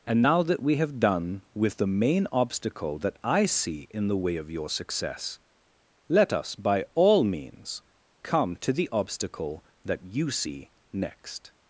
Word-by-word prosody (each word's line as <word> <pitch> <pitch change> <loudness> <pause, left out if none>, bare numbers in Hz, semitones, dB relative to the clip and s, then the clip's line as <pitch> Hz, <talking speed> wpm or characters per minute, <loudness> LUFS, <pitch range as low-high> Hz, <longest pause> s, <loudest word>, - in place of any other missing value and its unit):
And 115 +1 +4
now 165 +7 +6
that 180 +1 0
we 150 +2 +3
have 145 -5 -1
done 95 -3 +1
with 110 -1 0
the 105 - 0
main 140 - +2
obstacle 120 - -2
that - - -3
I 205 +3 +4
see 75 - 0
in 105 -1 -3
the 100 -1 +1
way 90 -2 -1
of 80 0 -8
your 80 -2 -6
success, - - -4 0.7
let - - +5
us - - -2
by 100 -1 +1
all 195 +5 +7
means 90 -10 -5 0.4
come 90 -1 +1
to - - 0
the - - -1
obstacle 75 +1 -4 0.2
that - - -4
you 135 - -3
see 70 - -3 0.2
next! - - -7
105 Hz, 165 wpm, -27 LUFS, 85-145 Hz, 0.7 s, all